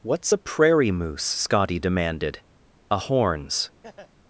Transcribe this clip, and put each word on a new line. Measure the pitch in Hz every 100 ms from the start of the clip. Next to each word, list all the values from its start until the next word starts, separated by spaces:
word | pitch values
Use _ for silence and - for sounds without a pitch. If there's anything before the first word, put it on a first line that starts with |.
"What's | 107 160 -
a | 208
prairie | - - 156 160 117
moose?" | 90 82 71
Scotty | - - - 107 95 87
demanded. | 92 90 82 80 76 - _ _ _ _ _
"A | 101
horns." | - 135 101 78 69 - - _ 226 208 170 _